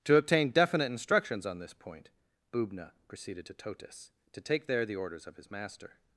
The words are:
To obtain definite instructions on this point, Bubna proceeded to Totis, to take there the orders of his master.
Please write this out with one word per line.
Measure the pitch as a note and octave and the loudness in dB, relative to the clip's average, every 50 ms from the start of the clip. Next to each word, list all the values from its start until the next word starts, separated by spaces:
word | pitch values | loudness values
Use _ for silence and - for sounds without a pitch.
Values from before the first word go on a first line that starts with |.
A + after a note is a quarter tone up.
| _ | _
To | - D3 | 8 6
obtain | D3+ D3+ - E3+ D#3 D3+ C3 | 6 8 6 4 4 4 4
definite | A#2 E3 F3 E3+ - D#3+ C#3+ | 6 4 4 6 4 0 0
instructions | B2 B2 A#2 - - G3+ G#3 G3+ - A#2+ G2+ F#2 | 0 -4 -8 0 2 2 2 2 0 -6 -4 -4
on | G2 F2+ F2 | -6 -6 -6
this | F2 E2+ - | -10 -14 -16
point, | _ - F#2 E2 D#2 C#2+ - _ _ _ _ _ _ _ _ | _ -16 -16 -16 -16 -18 -20 _ _ _ _ _ _ _ _
Bubna | - A#2+ A#2 G2+ G2 F2+ E2+ E2 _ _ _ | -2 -2 -2 -2 -4 -10 -12 -14 _ _ _
proceeded | _ - - - - F#2+ F2 D#2+ | _ -16 -12 -10 -10 -10 -10 -12
to | - - | -14 -16
Totis, | - - G#2+ F#2+ - - - - - - - _ _ _ _ | -12 -10 -12 -12 -12 -16 -18 -18 -20 -20 -20 _ _ _ _
to | - - | -18 -16
take | - - D3+ D3+ - | -2 -2 -2 -2 0
there | - B2+ A#2+ A#2 | -2 0 0 0
the | G#2+ G#2 | -2 -4
orders | F#2+ F#2+ F2 E2 E2 - | -6 -6 -6 -8 -12 -14
of | D#2+ D2+ | -16 -16
his | - D#2 _ | -18 -16 _
master. | G2+ G2+ G#2 G2 - - - - - _ _ _ _ | -10 -10 -10 -10 -12 -14 -18 -18 -18 _ _ _ _